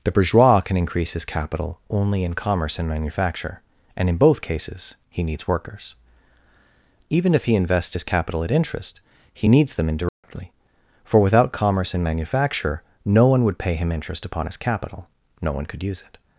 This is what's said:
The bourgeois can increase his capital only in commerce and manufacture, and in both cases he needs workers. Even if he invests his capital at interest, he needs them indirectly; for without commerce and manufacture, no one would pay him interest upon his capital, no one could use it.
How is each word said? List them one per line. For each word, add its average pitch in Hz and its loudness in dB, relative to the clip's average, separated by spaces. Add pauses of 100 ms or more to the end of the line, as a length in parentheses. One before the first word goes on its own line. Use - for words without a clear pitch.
The 98 0
bourgeois 110 6
can 92 -2
increase 87 -2
his 80 -4
capital 80 -6 (100)
only 101 0
in 87 -2
commerce 87 -2
and 82 -2
manufacture, 80 -4 (340)
and 90 0
in 85 2
both 147 4
cases - -8 (140)
he - -4
needs 78 -4
workers. - -6 (1160)
Even 175 2
if 147 2
he 117 2
invests 90 0
his - -4
capital 82 -2
at 82 -4
interest, - -4 (320)
he - 0
needs 131 4
them 80 0
indirectly; 87 -6 (540)
for 107 4
without 110 4
commerce 98 0
and 87 0
manufacture, 80 -2 (220)
no 107 6
one 127 4
would 95 0
pay 90 -2
him 85 -2
interest 78 -6
upon 80 -4
his - -8
capital, - -6 (340)
no 80 -2
one 71 -6
could 76 -10
use 95 -6
it. - -20 (200)